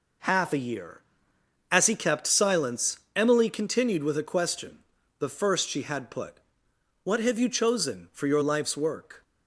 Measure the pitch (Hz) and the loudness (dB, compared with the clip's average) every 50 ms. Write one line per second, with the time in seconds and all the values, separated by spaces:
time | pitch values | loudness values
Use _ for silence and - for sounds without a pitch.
0 | _ _ _ _ - - 185 190 175 - 156 139 127 120 117 98 87 82 - - | _ _ _ _ -4 0 0 0 2 0 -2 -2 -2 -4 -6 -8 -8 -12 -18 -20
1 | _ _ _ _ _ _ _ _ _ _ _ _ _ _ 175 185 - 220 220 - | _ _ _ _ _ _ _ _ _ _ _ _ _ _ 2 4 4 4 0 2
2 | - 175 151 151 - - - - 208 196 190 170 143 123 120 117 - - - - | 2 0 0 0 0 0 2 4 4 4 4 2 2 0 -2 -2 -4 -4 -4 -6
3 | _ _ _ 190 214 240 240 240 226 220 - - 214 190 - 233 254 240 202 160 | _ _ _ 2 4 6 6 6 6 2 0 -4 -4 -2 0 0 0 2 0 0
4 | 139 151 143 151 151 - - 180 175 170 - - - - 71 - _ _ _ _ | 0 0 -2 -2 -4 -2 -2 0 0 0 -4 -6 -10 -16 -18 -20 _ _ _ _
5 | _ _ _ _ 147 135 - - 202 202 185 - - - - 147 123 - 151 135 | _ _ _ _ -6 -6 -4 -2 0 0 0 0 -2 -4 -4 -6 -6 -4 -6 -8
6 | 123 110 - 135 90 76 - _ _ _ _ _ _ _ _ _ _ _ _ _ | -8 -10 -10 -10 -10 -10 -12 _ _ _ _ _ _ _ _ _ _ _ _ _
7 | _ 180 208 240 220 247 233 220 247 247 - - 226 226 247 226 165 139 101 90 | _ -2 -2 0 0 0 0 2 0 0 0 0 0 0 0 0 -2 -4 -6 -8
8 | 87 - _ - 147 143 143 147 143 147 147 151 143 - - 143 147 160 131 98 | -14 -20 _ -4 0 2 2 2 2 0 0 -2 -2 -4 -4 -2 -4 -4 -4 -6
9 | - _ - - _ _ _ _ _ | -14 _ -20 -20 _ _ _ _ _